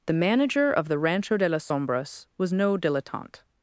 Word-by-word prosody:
The 165 - +1
manager 260 +11 +3
of 165 - 0
the 150 -2 -1
Rancho 190 +8 0
de 190 -3 +2
las 155 -2 -3
Sombras 140 -2 -4
was 185 0 -2
no 200 +1 +2
dilettante. 150 -7 -5
175 Hz, 180 wpm, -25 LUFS, 150-200 Hz, -, manager